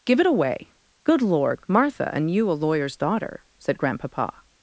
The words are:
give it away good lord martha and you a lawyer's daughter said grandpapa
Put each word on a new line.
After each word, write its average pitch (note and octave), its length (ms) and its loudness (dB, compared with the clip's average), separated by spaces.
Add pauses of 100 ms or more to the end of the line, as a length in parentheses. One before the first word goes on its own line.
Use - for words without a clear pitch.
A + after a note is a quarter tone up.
give B3 140 4
it F4+ 60 4
away F3+ 440 0 (340)
good D#4 180 4
lord C#3+ 460 0
martha B3+ 460 0
and D#3 180 -2
you G3+ 200 0
a - 20 0
lawyer's D3+ 440 -2
daughter - 460 -4 (160)
said - 180 -4
grandpapa C3 560 -4 (300)